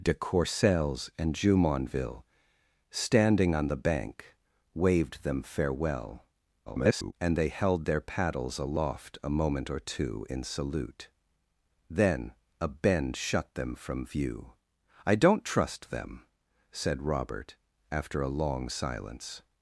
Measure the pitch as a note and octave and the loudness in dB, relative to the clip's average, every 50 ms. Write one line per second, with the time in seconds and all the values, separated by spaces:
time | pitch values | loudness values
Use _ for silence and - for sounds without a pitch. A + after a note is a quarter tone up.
0 | - E2+ D#2 - - - - F2+ D#2+ - - - - G#2 F#2 E2 D2+ D2 C2+ B1 | 2 0 0 0 -2 0 2 2 2 2 0 2 4 4 6 4 2 0 -2 -4
1 | - - _ - E2 D#2+ D2 - - G2+ G2 F#2 F2 D#2 C#2+ C2+ C2+ A#1 - C2+ | -8 -12 _ -2 -2 -2 0 4 4 6 6 8 6 4 2 0 -2 -2 -2 -2
2 | B1+ A#1 B1 B1 - _ _ _ _ _ _ _ _ _ _ _ _ _ - - | -2 -4 -6 -12 -18 _ _ _ _ _ _ _ _ _ _ _ _ _ -8 -8
3 | - - - A2+ G#2+ A2 G#2+ F#2 F#2+ F2 E2 D2+ D2+ C#2 D2 C2+ - E2+ D#2+ C2+ | -2 4 4 6 6 6 6 6 6 4 4 2 2 0 -2 0 2 0 2 2
4 | G#1 G#1+ - - - - _ _ _ _ _ _ _ _ _ D#2 F2 F#2 F2+ E2+ | -2 -6 -10 -14 -20 -20 _ _ _ _ _ _ _ _ _ 2 4 4 6 4
5 | D#2+ - - - - D2 C#2 C2+ C2 - - - D2+ C#2 C2+ C2+ D#2+ D#2+ C#2+ B1 | 2 0 -4 -6 -4 -2 -2 -2 -4 -6 -2 -2 0 0 0 0 -2 -2 -2 -4
6 | A1 G1+ A1+ - _ _ _ _ _ _ _ _ _ - - - - G#2+ - - | -6 -10 -14 -16 _ _ _ _ _ _ _ _ _ -10 -6 2 2 2 2 2
7 | - - - _ F2 E2+ E2 D#2+ D#2+ D2 - - G#2 F#2+ F#2 E2+ D#2 D#2+ D#2 D2+ | -6 -10 -6 _ 0 0 2 2 0 0 0 0 0 0 0 0 0 0 -2 -2
8 | - - - - F#2 E2 D2+ C2+ B1 B1+ - - C#2 C#2 D2 D#2+ D#2 C#2 A#1 - | -2 -4 -4 -2 -2 -2 -2 -2 -6 -6 -6 -6 -6 -2 -2 -2 -2 -2 -4 -6
9 | - - - - - C#2+ D2 D#2 D#2 D2+ C#2+ C2+ B1+ - C#2 C2+ - - - - | -12 -18 -16 -8 -4 -2 0 2 2 2 0 -2 -4 -4 -6 -8 -8 -8 -4 -4
10 | D#2 B1 G1+ G#1+ G#1+ - C2 C2 B1+ - - - C#2+ C#2+ D2 D#2 B1 - - - | -4 -4 -4 -8 -8 -6 -6 -6 -6 -6 -6 -6 -4 -4 -4 -4 -6 -6 -10 -18
11 | - - _ _ _ _ _ _ _ _ _ _ _ _ _ _ _ _ D#2+ E2+ | -20 -20 _ _ _ _ _ _ _ _ _ _ _ _ _ _ _ _ 2 4
12 | G#2+ F#2+ D#2 B1+ A#1 A#1 - _ _ _ _ _ E2+ D#2+ C#2 - - G#2 F#2 D#2+ | 4 4 4 0 -4 -8 -12 _ _ _ _ _ -4 -4 -4 2 2 2 4 4
13 | C#2 C2 B1 - - - - F2+ - _ _ - C2 B1 A#1+ - - - B1+ C2 | 0 -2 -4 -4 -4 -2 -2 -2 -2 _ _ -6 -6 -6 -6 -8 -8 -6 -6 -6
14 | B1+ - - C#2+ C#2 B1+ A1+ G#1+ - - - _ _ _ _ _ _ _ _ - | -6 -6 -4 -4 -2 -2 -4 -8 -14 -18 -20 _ _ _ _ _ _ _ _ -6
15 | - - G#2 G#2+ D3+ F3+ G#3+ - _ - - - D#2+ - - - - - - A#1 | 2 2 4 6 6 6 6 4 _ 0 0 0 0 0 -4 -14 -10 -8 -8 -8
16 | - - - - - _ _ _ _ _ _ _ _ _ - - - F2 D2 C2+ | -8 -10 -14 -16 -18 _ _ _ _ _ _ _ _ _ -12 -4 -2 -2 -2 -2
17 | C#2+ D2+ D2+ C2+ B1+ - A1+ G#1 - - - _ _ _ _ _ _ _ D2+ D2+ | -2 -2 -2 -2 -2 -4 -8 -10 -10 -14 -20 _ _ _ _ _ _ _ -6 -6
18 | D2 - - D2 C#2 C2+ C#2 D2 D#2 D2 C2+ B1+ B1+ B1 - - - C2+ A#1+ G#1 | -6 -4 -4 -2 -2 -2 -2 -2 -2 -2 -2 -4 -6 -6 -6 -6 -6 -6 -6 -6
19 | G1+ G#1 A#1 A#1+ - - - - _ _ _ _ | -8 -12 -14 -14 -14 -14 -16 -16 _ _ _ _